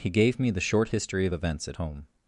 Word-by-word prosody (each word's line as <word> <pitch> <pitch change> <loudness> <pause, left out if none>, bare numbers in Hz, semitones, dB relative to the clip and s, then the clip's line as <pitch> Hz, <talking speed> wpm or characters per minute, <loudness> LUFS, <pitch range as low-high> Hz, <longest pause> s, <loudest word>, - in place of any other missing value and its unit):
He 105 - -2
gave 110 +6 +4
me 130 -2 +2
the 100 -5 -1
short 110 +4 +2
history 100 -4 -1
of 90 - -1
events 80 -2 -3
at - - -10
home. 75 -3 -8
95 Hz, 265 wpm, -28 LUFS, 85-110 Hz, -, gave